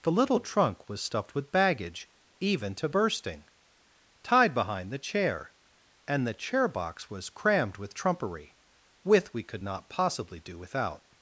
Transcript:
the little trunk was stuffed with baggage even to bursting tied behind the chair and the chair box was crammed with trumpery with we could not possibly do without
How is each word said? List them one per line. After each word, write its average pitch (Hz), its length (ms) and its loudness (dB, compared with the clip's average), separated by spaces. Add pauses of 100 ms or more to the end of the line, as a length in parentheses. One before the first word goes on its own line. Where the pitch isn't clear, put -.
the 165 80 4
little 247 280 4
trunk - 500 0
was 101 120 -6
stuffed - 340 -4
with 139 160 -4
baggage 147 580 0 (300)
even 104 360 -2
to 156 140 -2
bursting 147 560 -2 (800)
tied 240 300 6
behind 101 380 -2
the 135 60 -6
chair 139 560 -2 (540)
and 139 180 2
the 113 80 -2
chair 254 340 0
box 87 420 -6
was 98 180 -10
crammed 151 500 2
with 101 160 -10
trumpery 92 600 -4 (480)
with 190 300 4
we 113 100 -4
could 95 200 -8
not 95 280 -6
possibly 113 500 -2
do 85 180 -14
without 90 460 -4 (180)